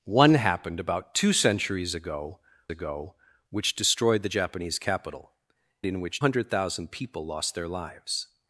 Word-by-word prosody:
One 140 Hz, +10 st, +8 dB
happened 85 Hz, -, +1 dB
about -, -, -4 dB
two 205 Hz, 0 st, +4 dB
centuries 100 Hz, -, +2 dB
ago 75 Hz, -3 st, -8 dB, 0.3 s
ago 75 Hz, 0 st, -8 dB, 0.3 s
which -, -, 0 dB
destroyed 115 Hz, -3 st, +4 dB
the 105 Hz, -, -2 dB
Japanese 90 Hz, -3 st, -2 dB
capital, -, -, -5 dB, 0.5 s
in 95 Hz, 0 st, -4 dB
which 85 Hz, +8 st, -5 dB
hundred 135 Hz, -5 st, +1 dB
thousand 90 Hz, -4 st, -2 dB
people -, -, -9 dB
lost 80 Hz, 0 st, -3 dB
their 85 Hz, -1 st, -6 dB
lives. 90 Hz, -3 st, -5 dB
90 Hz, 140 wpm, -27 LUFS, 85-105 Hz, 0.5 s, One